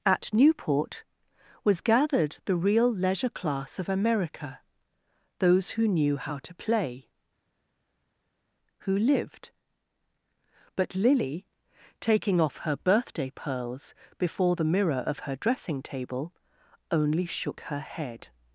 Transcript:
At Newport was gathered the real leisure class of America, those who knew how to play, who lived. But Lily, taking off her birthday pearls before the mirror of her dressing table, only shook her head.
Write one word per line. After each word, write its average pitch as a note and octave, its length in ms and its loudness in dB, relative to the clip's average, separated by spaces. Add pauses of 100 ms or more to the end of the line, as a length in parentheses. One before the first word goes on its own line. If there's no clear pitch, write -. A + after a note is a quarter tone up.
At - 300 0
Newport G#3+ 680 2 (600)
was G3+ 160 2
gathered A3+ 680 2
the F#3+ 100 2
real G#3+ 340 2
leisure F#3+ 400 0
class C#3 480 -4
of F3+ 100 -4
America, F#3+ 760 -2 (760)
those F#3 340 4
who A3+ 160 0
knew D3 300 2
how C3+ 220 -8
to - 160 -16
play, C#3+ 560 -4 (1700)
who G3 140 0
lived. A3 540 0 (1300)
But F#3 180 -2
Lily, F#3 540 2 (520)
taking G#3 400 2
off D#3 180 2
her D3+ 180 -4
birthday F3+ 580 0
pearls B2+ 600 -8 (240)
before F3+ 340 2
the D#3 160 0
mirror E3+ 320 2
of - 240 -4
her C3+ 100 -4
dressing D#3+ 460 -2
table, C3 500 -6 (600)
only D#3 340 2
shook - 360 -6 (100)
her C#3+ 80 -4
head. C3 480 -10 (260)